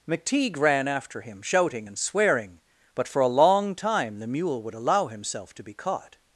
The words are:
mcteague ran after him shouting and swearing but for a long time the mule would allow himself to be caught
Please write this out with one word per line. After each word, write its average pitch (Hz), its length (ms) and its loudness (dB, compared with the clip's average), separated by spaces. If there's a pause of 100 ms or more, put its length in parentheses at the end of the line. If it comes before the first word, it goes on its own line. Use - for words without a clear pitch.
mcteague 185 500 -2
ran 139 300 4
after 139 340 -6
him 101 200 -16
shouting 127 460 0
and 101 140 -12
swearing 123 640 0 (340)
but 127 120 -2
for 139 140 0
a 131 60 6
long 185 480 6
time 156 440 -2
the 110 80 -8
mule 135 360 -2
would 110 120 -8
allow 156 320 2
himself 107 480 -10
to - 80 -16
be 104 100 -14
caught - 440 -6 (180)